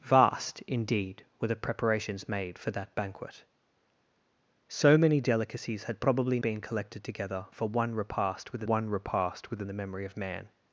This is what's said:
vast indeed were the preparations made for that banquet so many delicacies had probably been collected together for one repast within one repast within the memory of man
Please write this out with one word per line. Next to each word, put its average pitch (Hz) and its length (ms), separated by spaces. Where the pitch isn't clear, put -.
vast - 640
indeed 107 580
were 117 80
the 110 80
preparations 110 720
made 98 280
for - 140
that 98 240
banquet - 480
so 151 300
many 156 220
delicacies 113 680
had 110 140
probably 127 420
been 110 200
collected 107 420
together 98 480
for 110 180
one 117 260
repast 101 580
within 107 160
one 110 280
repast 95 600
within 104 160
the 98 60
memory 98 320
of - 120
man 95 320